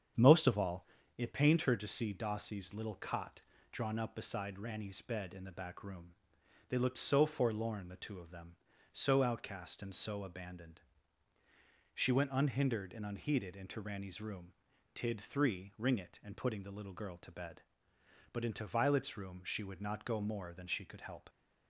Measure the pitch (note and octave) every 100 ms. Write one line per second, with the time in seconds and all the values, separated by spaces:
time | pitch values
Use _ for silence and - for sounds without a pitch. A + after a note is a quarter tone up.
0 | _ - B2 D#3+ - G2+ F#2 F2+ - -
1 | _ - A#2 - D3 D#3+ - A2+ G#2 -
2 | A2 F#2+ A2 G#2 - G#2 F#2 G#2 A2 -
3 | - A2+ - - _ - _ - A2 A2
4 | A2+ - - A2 G2+ F#2+ A2 A2 G2+ G2
5 | - A2 F#2+ F#2+ F#2 F2 F2+ - G2+ F#2
6 | E2+ - _ _ _ - _ B2+ B2 -
7 | - C#3+ D3 - A#2+ G#2+ A2+ G#2+ F2 F#2
8 | - F#2+ E2 E2+ E2 F2 _ _ _ -
9 | - C3+ B2+ A2+ - G2 F2 - G2 -
10 | - G#2 G2 F2 F2+ F2+ E2 E2 _ _
11 | _ _ _ _ _ _ _ _ _ -
12 | - B2+ C#3 C3+ C#3+ A#2 C#3 A2+ F#2+ G#2+
13 | G#2 G2+ - C#3 F#2+ F#2+ F#2+ A#2 G2+ G2
14 | G2 F2+ G#2+ F#2+ F2 _ _ _ _ -
15 | A#2 G#2+ - C#3 C#3+ F#2 G2 - B2 A2+
16 | F2+ - G#2 F#2+ B2 G#2 G2 G2+ G2+ F#2
17 | G#2 E2+ - E2+ E2+ E2 _ _ _ _
18 | _ - - A#2+ A#2 G#2 G#2 A#2 C3+ C#3+
19 | - - F#2+ F2+ F2 - G2 F#2 G#2 G#2+
20 | - A2 G#2 G#2 F2+ E2+ F#2 - F#2 G2
21 | - E2+ - _ _ _